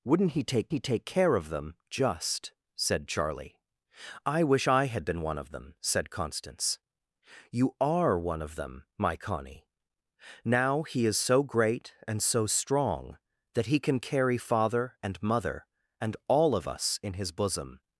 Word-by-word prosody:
"Wouldn't 185 0 +4
he 150 -3 -1
take 115 -6 -1
he 150 - -2
take 110 -6 -2
care 185 -1 +4
of 80 -5 -3
them, 75 +1 -7
just!" - - -1 0.2
said 75 - 0
Charlie. - - -4 0.6
"I 160 +4 +3
wish 135 -3 +4
I 130 +1 +6
had 120 -6 -3
been 85 -2 -3
one 80 -1 -3
of 70 - -11
them," 65 +1 -14
said - - +1
Constance. - - -2 0.7
"You 125 +3 +1
are 165 - +3
one 85 -2 -4
of 75 +1 -10
them, 65 -4 -10
my - - +1
Connie. 70 +4 -8 0.8
Now 130 +5 +3
he 130 -7 -1
is 105 -3 +3
so 130 +2 +5
great 115 -3 0
and 110 -1 -3
so 115 -3 +4
strong 125 - +1 0.4
that 120 -2 +1
he 150 +4 +3
can 145 -4 +1
carry 130 -3 +1
father 120 +1 0
and 95 -3 -6
mother 115 +3 -1 0.3
and 110 -2 -4
all - - +5
of - - -2
us - - 0
in 100 -2 -6
his 95 -2 -5
bosom." 80 -9 -3
115 Hz, 165 wpm, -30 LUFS, 85-135 Hz, 0.8 s, I